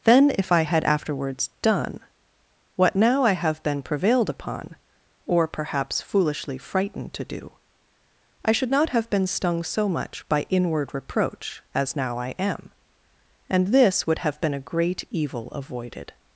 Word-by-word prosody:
then 265 +5 +8
if 195 -6 -2
I 170 -2 +6
had 160 0 +1
afterwards 135 -3 -1
done, 220 -1 +1 0.8
what 185 0 +4
now 240 +7 +4
I 225 -5 +5
have 160 -3 -1
been 145 -2 -2
prevailed 215 - +2
upon, - - -7 0.5
or 170 -2 +3
perhaps 150 -3 -2
foolishly 150 -8 -1
frightened 190 +8 -4
to - - -6
do, - - -10 0.9
I 220 - +4
should 240 +3 +1
not 295 +4 +4
have 230 -2 0
been 195 -2 +1
stung 175 -2 0
so 210 +5 0
much 180 -4 -4
by 150 -1 +1
inward 170 -6 +1
reproach 135 - -3
as 140 +1 0
now 130 -4 -2
I 125 +1 -4
am: 200 +2 -3 0.8
and 185 -1 +3
this 225 -6 +5
would 160 0 +2
have 150 -3 -3
been 155 -3 +1
a 140 - -4
great 170 +7 -2
evil 135 -8 -4
avoided. 125 -4 -9
170 Hz, 160 wpm, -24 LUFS, 145-200 Hz, 0.9 s, then